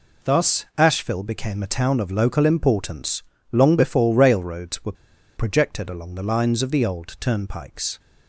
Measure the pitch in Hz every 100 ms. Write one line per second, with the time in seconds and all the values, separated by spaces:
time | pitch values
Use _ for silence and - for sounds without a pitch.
0 | _ _ - 147 165 - - - 160 -
1 | - 95 104 110 110 101 98 - 127 135
2 | 92 98 120 147 151 160 139 104 - 78
3 | - - - _ _ 117 139 165 131 131
4 | 117 113 135 104 87 85 87 - 104 -
5 | _ _ _ - 117 147 147 - 90 87
6 | 85 90 101 113 120 117 131 147 110 87
7 | 80 - 127 107 101 85 67 - - -
8 | _ _